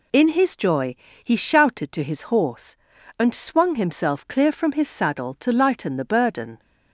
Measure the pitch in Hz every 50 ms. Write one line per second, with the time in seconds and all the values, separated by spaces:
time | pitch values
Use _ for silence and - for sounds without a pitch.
0 | _ _ - 269 311 320 311 330 381 349 - - - 185 160 139 131 127 123 _
1 | _ - - - _ - 233 202 - - - 302 302 262 - - - - - 170
2 | 139 135 147 - - - 233 226 175 131 117 - - - - _ _ _ _ _
3 | - - - - 233 240 - - - - - 320 349 359 320 240 196 175 - -
4 | 180 151 143 - - - - 262 277 302 294 - - 311 269 294 294 - - -
5 | 208 151 147 - 127 127 131 _ - 247 233 240 269 277 247 - - 160 131 131
6 | 131 _ 214 233 247 233 180 - 113 117 113 _ _ _ _ _ _ _